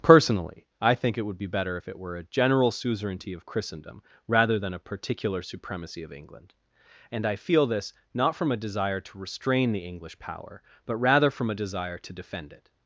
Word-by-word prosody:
Personally, 120 - +8 0.2
I 115 +2 +6
think 125 -1 -1
it 115 - -2
would 105 -3 -6
be 100 - -6
better 95 -1 -2
if 90 - -10
it 95 - -10
were 90 -1 -8
a 85 - -10
general 125 +6 +4
suzerainty 105 -6 -4
of 85 - -14
Christendom, 80 -1 -7 0.2
rather 115 -1 +5
than 100 -2 -5
a 90 - -8
particular 95 +2 -4
supremacy 85 -1 -10
of 80 - -13
England. 75 +2 -19 0.6
And 115 -1 -4
I 105 -1 +1
feel 155 - +4
this, 105 -5 -3 0.2
not 130 +6 +2
from 160 -5 0
a 120 - 0
desire 100 -3 -3
to 95 - -17
restrain 130 +6 0
the 100 -5 -4
English 85 -2 -13
power, - - -12 0.2
but 115 - -3
rather 140 +4 +6
from 125 -3 -3
a 105 - -2
desire 95 -4 -5
to - - -13
defend 85 -4 -11
it. - - -25
105 Hz, 200 wpm, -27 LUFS, 90-120 Hz, 0.6 s, Personally